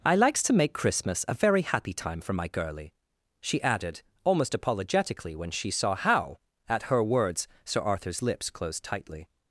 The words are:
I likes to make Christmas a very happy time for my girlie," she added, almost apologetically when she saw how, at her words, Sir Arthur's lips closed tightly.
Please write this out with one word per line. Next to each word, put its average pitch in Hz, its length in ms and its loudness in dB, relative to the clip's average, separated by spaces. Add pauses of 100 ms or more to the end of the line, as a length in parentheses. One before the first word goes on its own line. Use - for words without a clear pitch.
I 170 120 4
likes 247 280 4
to - 100 2
make 156 200 4
Christmas - 540 0
a - 80 -4
very 196 260 4
happy 110 320 -2
time 82 280 -6
for - 120 -4
my 87 140 -2
girlie," 78 440 -6 (480)
she - 220 -2
added, 95 400 -2 (220)
almost 175 320 2
apologetically 101 800 -2
when 82 160 -6
she - 180 -4
saw 98 260 0
how, 175 420 0 (300)
at 113 160 0
her 120 200 2
words, 110 440 2 (180)
Sir - 160 -2
Arthur's 95 400 -2
lips - 280 -2
closed - 340 -6
tightly. 80 440 -8 (240)